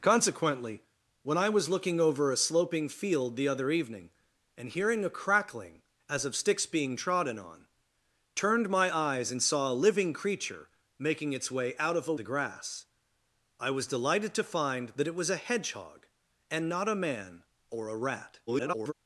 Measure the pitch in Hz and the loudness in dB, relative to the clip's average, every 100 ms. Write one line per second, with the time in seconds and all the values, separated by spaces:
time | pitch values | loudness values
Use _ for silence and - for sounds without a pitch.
0 | 190 226 220 - 160 131 120 104 _ _ | 6 6 4 2 0 0 -6 -10 _ _
1 | _ _ 131 165 202 208 151 185 185 170 | _ _ -2 2 4 4 2 0 0 4
2 | 160 139 143 123 - 160 175 160 151 - | 4 4 2 2 2 2 2 0 -4 -4
3 | 202 156 123 117 139 135 135 165 123 104 | 0 0 0 0 0 0 0 0 -2 -10
4 | 85 _ _ _ _ - 120 165 208 226 | -14 _ _ _ _ -14 -8 -2 0 0
5 | 185 - - 202 - 117 90 80 _ _ | -2 -4 2 2 2 -10 -14 -18 _ _
6 | - 143 135 - 208 196 - 165 135 123 | -6 -4 -2 0 2 2 0 0 0 -2
7 | - 180 147 110 87 80 _ _ _ _ | 0 0 0 -4 -10 -18 _ _ _ _
8 | _ _ _ - 196 233 208 190 180 165 | _ _ _ 0 2 4 4 4 4 2
9 | 151 127 120 127 - 147 135 123 190 208 | 0 0 -2 0 2 2 2 6 6 6
10 | 180 143 202 196 - 87 - _ _ _ | 0 0 -2 -2 -6 -8 -16 _ _ _
11 | 143 156 151 131 - 131 123 131 156 170 | -2 -2 -2 -4 -4 -2 -2 -2 0 0
12 | 147 151 104 139 127 98 - - - _ | 0 -4 -2 -2 -2 -6 -12 -12 -16 _
13 | _ _ _ _ _ _ 123 135 - 131 | _ _ _ _ _ _ -2 -2 -2 0
14 | 131 190 208 - - 170 143 127 123 - | 2 2 0 -4 -2 0 0 -2 -6 -4
15 | 147 170 170 175 - 240 165 104 82 73 | -2 -2 -2 -4 -2 -2 -2 -10 -14 -20
16 | _ _ _ _ _ 160 165 175 208 202 | _ _ _ _ _ -4 -2 0 0 0
17 | 170 117 95 85 _ _ _ 117 107 110 | -2 -4 -8 -16 _ _ _ -6 -6 -4
18 | 131 120 - - - 131 139 139 113 - | -4 -4 -10 -14 -2 -2 0 -4 -4 -6